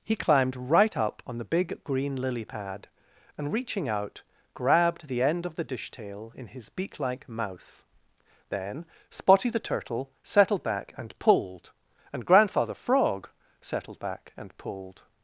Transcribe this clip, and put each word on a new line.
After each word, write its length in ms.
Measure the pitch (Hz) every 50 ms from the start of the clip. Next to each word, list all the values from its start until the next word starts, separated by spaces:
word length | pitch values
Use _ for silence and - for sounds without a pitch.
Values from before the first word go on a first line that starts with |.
| _
He 120 | - 220
climbed 400 | - - - 151 135 131 127 127
right 400 | 127 127 123 156 180 214 214 -
up 240 | 147 113 107 - - -
on 100 | - 120
the 80 | 120 113
big 380 | - 165 175 185 160 - - _
green 320 | - 135 131 139 143 139
lily 300 | 127 127 131 123 117 110
pad, 420 | - - 110 101 98 98 101 - _ _ _ _ _ _ _ _ - _
and 160 | - 143 147 175
reaching 340 | 240 262 - - 202 156
out, 360 | 123 107 104 104 - _ - - _ _ _ _ _ _
grabbed 560 | - 127 127 151 170 175 170 170 - -
the 140 | 131 127 120
end 240 | 123 143 170 175 165
of 100 | 180 160
the 100 | - 156
dish 260 | 120 131 - - -
tail 420 | - - 110 101 98 101 110 113 -
in 140 | - 123 98
his 200 | - 131 110 -
beak 320 | _ - 190 196 - -
like 280 | 139 127 127 127 - -
mouth. 540 | 113 113 113 98 95 - - - - - _ _ _ _ _ _ _ _ _ _ _ _ _ _
Then 360 | 113 98 95 101 107 151 170 _ - - _ _
Spotty 400 | - - - - 190 190 - 240
the 80 | 214 113
Turtle 520 | - - 147 107 - - 123 117 135 _ _ _
settled 400 | _ - - 208 196 - 214 170
back 320 | - 120 104 98 - - -
and 220 | - 120 110 - _
pulled, 520 | - 220 202 147 104 90 92 90 - - _ _ _ _ _ _ _ _
and 140 | - 131 123
Grandfather 480 | - 180 202 220 196 - 147 120 107 101
Frog 540 | - - - - 277 214 120 98 98 90 - _ _ _ _ _ _
settled 380 | - - - 113 - - 104 _
back 340 | - 98 92 - _ - _
and 180 | - 117 95 -
pulled. 460 | - - 120 101 95 95 92 95 - _ _ _ _